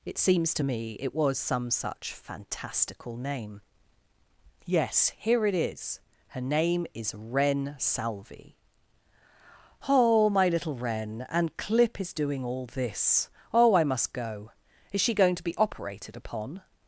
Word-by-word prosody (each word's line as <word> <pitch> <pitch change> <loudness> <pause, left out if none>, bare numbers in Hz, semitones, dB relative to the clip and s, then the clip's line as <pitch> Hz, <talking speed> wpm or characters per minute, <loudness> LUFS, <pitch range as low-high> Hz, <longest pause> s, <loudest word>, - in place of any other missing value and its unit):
"It - - -9
seems 170 -3 +3
to 150 - 0
me 115 -6 -3
it 135 0 -4
was 140 -4 +1
some 125 -1 -2
such - - -2
fantastical 115 -1 -4
name 120 -6 -7 1.1
yes, - - +3
here 225 -1 +2
it 200 - +1
is. 170 - -3 0.3
Her 130 - -8
name 165 +6 +1
is 110 -1 -4
Wren 140 +5 0
Salvey." 110 -4 -3 1.3
"Oh, 230 -5 +6
my 190 -2 +4
little 170 -3 -1
Wren! 115 -1 -5
And 170 -1 0
Clip 230 +1 +2
is 190 -2 -5
doing 145 -5 -2
all 125 +1 -5
this! 125 -3 +2 0.2
Oh, 235 -2 +7
I 170 - +6
must 130 -5 0
go! 110 -3 -7 0.4
Is 200 - +1
she 230 +1 +3
going 185 -3 +5
to - - -9
be 170 - -4
operated 105 - -3
upon?" 125 - -8
140 Hz, 140 wpm, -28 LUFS, 120-180 Hz, 1.3 s, Oh